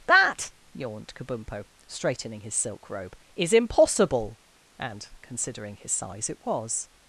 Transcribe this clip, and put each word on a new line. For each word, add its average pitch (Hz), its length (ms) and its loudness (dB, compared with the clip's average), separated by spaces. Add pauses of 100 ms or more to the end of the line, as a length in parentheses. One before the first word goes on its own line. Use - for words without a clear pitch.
"That," 196 440 4 (220)
yawned 110 400 -8
Kabumpo, 110 520 -8 (200)
straightening 113 540 -4
his 104 140 -10
silk - 340 -4
robe, 95 300 -10 (180)
"is 175 160 2
impossible!" 196 840 4 (400)
And, 107 320 -10 (100)
considering 110 560 -8
his - 160 -8
size 104 380 -6
it - 160 -10
was. 135 420 -2 (200)